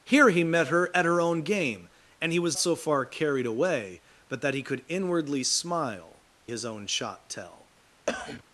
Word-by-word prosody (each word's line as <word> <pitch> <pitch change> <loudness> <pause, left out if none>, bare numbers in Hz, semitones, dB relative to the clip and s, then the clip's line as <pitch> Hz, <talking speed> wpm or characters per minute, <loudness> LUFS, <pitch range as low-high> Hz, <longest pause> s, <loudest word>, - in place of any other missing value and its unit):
Here 275 -1 +8
he 175 -4 +4
met 165 0 +3
her 175 +2 +2
at 180 -1 +5
her 170 +1 +3
own 170 -1 +1
game, 150 - -2 0.3
and 165 +1 0
he 170 - +2
was 170 -2 0
so 175 -3 +3
far 145 -4 0
carried 135 -2 -2
away 110 - -2 0.3
but 135 - -6
that 140 -1 0
he 135 - -3
could 130 -1 -6
inwardly 165 -6 -2
smile 130 - -1 0.3
his 120 0 -6
own 105 -3 -10
shot - - -4
tell. - - -13
155 Hz, 175 wpm, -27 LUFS, 125-170 Hz, 0.3 s, Here